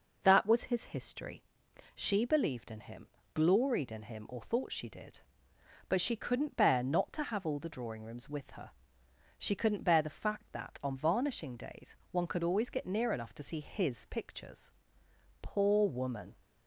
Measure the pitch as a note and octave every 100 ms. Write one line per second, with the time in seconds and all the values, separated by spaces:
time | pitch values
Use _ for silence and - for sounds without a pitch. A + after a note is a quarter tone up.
0 | _ _ G3 F#3+ G3+ A#3 - A#3+ - -
1 | - - - - _ _ _ - - -
2 | - G3 A#3+ D#4 F#3+ B2 - A2 - -
3 | - _ _ - D#3+ G3 C4+ A3 C3 A2
4 | G#2+ G#2+ G#2+ B2 - B3 C4 - A#2 -
5 | - - - _ _ _ - - - F#3
6 | - A#3 - B3 D4 - F#3 B2+ B2+ D#3+
7 | - - C#4+ G#3 E3+ D3 E3 C#3 A#2 A2
8 | A2 A#2+ - C#3+ - - F#2+ - _ _
9 | _ _ - _ - G3 A3 G#3 E3+ E3
10 | D3+ - G#3+ G#3 - A#2 G#2+ - C#3 C3+
11 | D#3 G#3 C#4+ - C#3 A#2+ A#2 - - -
12 | _ F3+ F3 F3 E3+ F#3+ B3 B3+ F#3 G#3
13 | A#3+ C#3 A#2 - - D#3 D3 - E3 A#2+
14 | - A#3 - - - - - _ _ _
15 | _ _ _ _ - - G3+ G#3 G#3 B2
16 | B2+ A2 F#2+ A#2 _ _